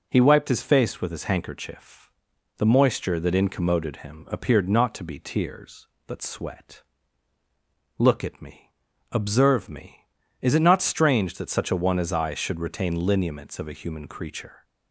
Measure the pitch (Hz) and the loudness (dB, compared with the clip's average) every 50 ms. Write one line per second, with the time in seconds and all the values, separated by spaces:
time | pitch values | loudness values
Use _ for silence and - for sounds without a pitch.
0 | _ _ - 127 123 135 147 151 - - 123 - - - 147 135 123 104 - - | _ _ 2 4 6 6 6 4 4 0 -2 -2 2 2 4 4 4 0 -2 -6
1 | - 85 85 78 - - 98 90 - - 73 - - - 78 - - - - _ | -8 -6 -6 -8 -4 -2 -2 -2 -2 -6 -12 -12 -12 -14 -14 -16 -20 -20 -20 _
2 | _ _ _ _ _ _ _ _ _ _ _ _ 107 110 120 135 139 131 - - | _ _ _ _ _ _ _ _ _ _ _ _ 2 4 6 6 4 4 2 -2
3 | - 98 87 82 85 87 87 95 98 92 - - 87 87 87 85 76 78 71 - | -4 -2 -2 0 0 0 2 2 0 0 -2 -2 0 0 0 0 -2 -4 -10 -10
4 | - 76 76 78 78 - 90 - - - 120 104 90 92 101 113 123 117 - - | -16 -16 -16 -16 -10 -10 -10 -6 0 2 2 2 2 2 2 2 2 0 -4 -10
5 | 85 78 71 73 _ - - 107 87 69 - - 53 - - - _ _ _ _ | -10 -10 -10 -12 _ -6 -4 -4 -4 -4 -8 -14 -18 -20 -20 -20 _ _ _ _
6 | _ - - - - - - - 87 76 71 - _ _ - - _ _ _ _ | _ -12 -12 -10 -10 -14 -10 -10 -10 -10 -10 -14 _ _ -20 -20 _ _ _ _
7 | _ _ _ _ _ _ _ _ _ _ _ _ _ _ _ _ _ _ _ - | _ _ _ _ _ _ _ _ _ _ _ _ _ _ _ _ _ _ _ 4
8 | 120 127 117 - - 85 _ _ - 69 - - _ _ _ _ _ _ _ _ | 4 4 4 4 -4 -10 _ _ -18 -18 -18 -20 _ _ _ _ _ _ _ _
9 | _ _ - 113 104 101 104 123 135 139 135 113 - - 80 71 - - - _ | _ _ -4 -2 -2 2 4 4 4 4 4 2 -2 -8 -14 -14 -14 -18 -20 _
10 | _ _ _ _ _ _ _ _ - 131 131 160 160 170 185 190 - - - - | _ _ _ _ _ _ _ _ 0 2 2 4 6 6 4 4 2 -6 -2 0
11 | 160 151 135 113 95 87 - - 90 - - - 98 - 98 87 87 92 92 90 | 2 2 2 2 0 -2 -4 -8 -10 -4 -4 -4 -2 0 -2 0 2 2 2 0
12 | 87 82 90 80 80 78 76 - - - 87 82 82 85 - - 95 87 85 85 | 0 -2 -2 -2 -2 -2 -4 -6 -6 -6 -4 -4 -6 -8 -4 -4 -4 -2 -2 -2
13 | 85 95 101 95 92 85 76 73 71 - - - 80 76 73 - - 85 80 78 | 0 2 2 2 0 -2 -4 -8 -14 -14 -12 -10 -10 -10 -10 -10 -10 -8 -8 -8
14 | 76 - - - 85 78 - - - - - - _ _ _ _ _ _ | -12 -14 -12 -10 -10 -10 -10 -14 -16 -16 -20 -20 _ _ _ _ _ _